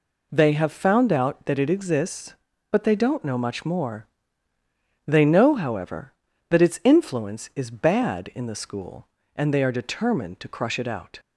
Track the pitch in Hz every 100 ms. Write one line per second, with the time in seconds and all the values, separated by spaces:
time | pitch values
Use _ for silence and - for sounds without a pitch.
0 | _ _ _ 147 151 147 156 - 190 220
1 | 247 151 127 - - 139 139 196 190 147
2 | 175 - - - _ _ _ 208 - 208
3 | 240 302 147 123 120 - 156 180 131 110
4 | - _ _ _ _ _ _ _ _ _
5 | - 151 151 175 269 277 143 107 90 82
6 | 131 _ _ _ _ 170 175 - 247 320
7 | - 123 104 110 - - 120 117 156 214
8 | 226 92 101 - 120 104 - 101 90 -
9 | - _ _ - 151 139 131 123 - -
10 | 233 196 90 90 - - 117 - 120 101
11 | 87 - _